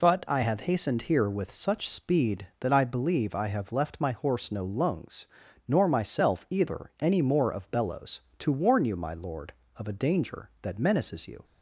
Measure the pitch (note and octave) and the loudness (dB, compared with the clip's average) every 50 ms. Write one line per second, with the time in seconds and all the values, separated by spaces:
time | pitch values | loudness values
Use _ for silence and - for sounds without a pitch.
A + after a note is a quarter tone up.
0 | - F3 F3 F#3 - - C#3+ C3+ A2+ A2+ A2 G#2 - - F3+ F3+ - C#3+ B2 A2+ | 6 6 4 4 -2 -2 0 2 2 0 0 -2 -2 -2 -2 0 0 0 -2 -2
1 | - - E3 C3+ G#2+ G2+ G2 G2+ F#2+ - - - - G3 G#3+ - - - - - | 0 2 2 2 2 2 0 -4 -6 -4 -4 -2 -2 -2 -2 -2 -4 -6 -6 -6
2 | _ - F3+ E3+ C3 A2 G2+ F#2 F#2+ - _ _ - B2+ C#3 C#3 C3+ A#2+ B2 B2 | _ 0 2 2 2 2 -2 -4 -8 -16 _ _ 0 2 4 4 4 2 -2 -2
3 | B2+ E3 F3+ C#3+ A2 G2+ - F#2+ G#2+ G2+ G2 G#2 G2 - A2+ C3 D3 - - - | 0 0 0 0 0 0 -2 -2 -2 -2 -2 -4 -4 -2 -2 -2 -2 -2 -2 -4
4 | D3+ C3+ A#2+ - - C#3+ B2+ A#2+ - - G#2 G2+ F#2 F#2+ G2 A#2+ E3 E3+ G2 D#2 | -2 -2 -2 -2 -2 -2 0 0 -2 -4 -4 -4 -4 -4 -2 0 0 -2 -2 -4
5 | - - - - - _ - - - - - - _ - C3+ F3 G3+ F3+ C#3+ A#2 | -10 -12 -12 -12 -12 _ -20 -20 -20 -20 -20 -18 _ 2 2 4 4 4 2 2
6 | G#2 - - - F#2+ A2 F#2 - - _ F#3 F#3+ F#3 - - - - - _ - | 2 0 0 2 2 2 2 0 -4 _ 0 0 0 0 -2 -10 -10 -14 _ 0
7 | D3 E3 G3 F#3 C#3+ B2+ C#3 D3+ B2+ A2 - F#2+ - _ - A#2+ A2+ F2+ D2+ - | 2 2 4 4 2 4 4 2 2 2 0 -4 -8 _ 0 0 0 0 -4 -8
8 | - - - - _ _ _ _ - D#3+ C#3 C3+ E3 A3 C4 B3+ D3+ A2+ G2 E2+ | -8 -10 -10 -10 _ _ _ _ -2 -2 0 2 4 4 4 4 4 2 0 -2
9 | F2 D#2+ E2 E2 E2+ F2+ D#2+ D#2 C#2+ - - _ _ _ _ - G#2+ G#2+ G2+ G2+ | -4 -6 -6 -8 -8 -8 -8 -8 -10 -12 -18 _ _ _ _ -10 -8 -8 -4 0
10 | - C#3+ F#3 F#3 B2+ - - - - _ _ _ - G2 F#2+ G2+ B2 F3+ A3 D#3 | 2 2 2 2 0 -2 -6 -12 -14 _ _ _ -8 -6 -4 0 0 2 2 2
11 | G#2 - - D#2+ - - A1+ - - _ _ _ | 0 -2 -4 -8 -8 -10 -12 -16 -18 _ _ _